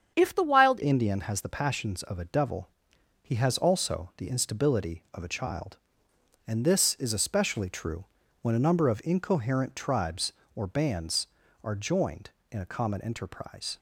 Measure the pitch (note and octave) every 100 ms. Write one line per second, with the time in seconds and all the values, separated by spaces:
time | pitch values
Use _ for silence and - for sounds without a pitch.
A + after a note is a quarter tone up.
0 | _ - F4 - D#4+ C4+ C4+ B3+ C#3+ C3+
1 | G#2+ G2 F#2+ G#2 - - C#3+ - A2 F2
2 | - F2 F2 C#3+ C3+ F2+ F#2+ _ _ _
3 | _ _ _ A2 C3+ - E3+ F#3 - E2
4 | F2 - G2+ B2+ - G#2+ C#3+ A#2 E2+ D#2+
5 | _ - F2 - G#2+ E2 G2 - _ _
6 | _ _ _ _ - A2+ C#3+ F#3+ - -
7 | C3 A2 - G3 G3+ - F#2 - E2 D#2+
8 | F#2+ _ _ _ A#2 A2+ D3 F3 C#3+ G#2+
9 | D#3 F3+ - F3+ A2 C3 C3 - - B2
10 | E2+ F2 - _ _ - G2 C#3 D3+ F2+
11 | D#2+ - - _ _ _ A2+ G2+ - F#3
12 | A#2+ D#2+ - _ _ G#2+ F2+ - A2+ G2+
13 | A2 A#2 F#2 - - G2+ - -